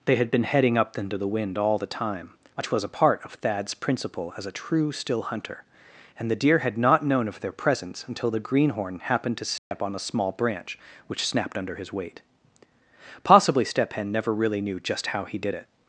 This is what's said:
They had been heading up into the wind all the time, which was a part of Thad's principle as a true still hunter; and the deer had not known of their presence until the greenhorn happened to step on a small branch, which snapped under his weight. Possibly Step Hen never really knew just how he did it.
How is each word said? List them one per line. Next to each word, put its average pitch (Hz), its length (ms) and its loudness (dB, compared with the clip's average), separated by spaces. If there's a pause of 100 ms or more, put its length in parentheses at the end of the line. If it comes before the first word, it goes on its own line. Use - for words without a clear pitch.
They 135 100 6
had 113 160 0
been 120 140 2
heading 127 320 4
up 110 200 0
into 101 200 -4
the 98 100 -2
wind 101 300 -2
all 104 200 2
the 101 100 -4
time, 95 460 -6 (220)
which - 160 -6
was 110 120 2
a 101 60 -8
part 135 340 4
of - 120 -14
Thad's 104 380 -2
principle 95 600 -4
as 98 120 -8
a 95 40 -8
true 156 400 0
still 120 300 -4
hunter; - 420 -8 (540)
and 113 140 -2
the 110 40 4
deer 147 240 4
had 123 160 -2
not 131 300 4
known 131 220 2
of 98 120 -8
their 95 120 -6
presence - 560 -2
until 120 240 -2
the 110 80 -2
greenhorn 110 580 0
happened 120 400 -2
to 110 80 -10
step - 380 -6
on 98 100 -4
a - 160 -8
small 98 220 0
branch, 110 480 -4 (260)
which - 220 -6
snapped 104 280 -2
under 92 200 -6
his 95 180 -10
weight. 92 300 -8 (1000)
Possibly 160 400 8
Step - 300 0
Hen 101 180 -4
never 110 220 0
really 107 260 0
knew 101 200 -2
just - 340 -4
how 98 120 -4
he - 120 -8
did 98 180 -4
it. 82 140 -12 (200)